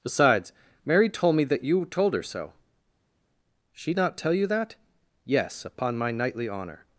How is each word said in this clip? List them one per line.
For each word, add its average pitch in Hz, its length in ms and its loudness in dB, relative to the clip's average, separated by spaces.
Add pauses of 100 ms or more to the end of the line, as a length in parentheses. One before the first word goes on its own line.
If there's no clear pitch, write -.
Besides, 123 480 2 (340)
Mary 190 240 4
told 175 260 2
me 156 100 4
that 135 180 -2
you 170 220 0
told 190 280 0
her 90 100 -2
so." 80 300 -10 (1200)
"She - 260 -6
not 185 200 0
tell 160 160 -2
you 196 140 2
that?" 220 280 -2 (500)
"Yes; 123 400 0
upon 120 320 -4
my 117 140 -2
knightly 117 380 -4
honor." 92 360 -10 (140)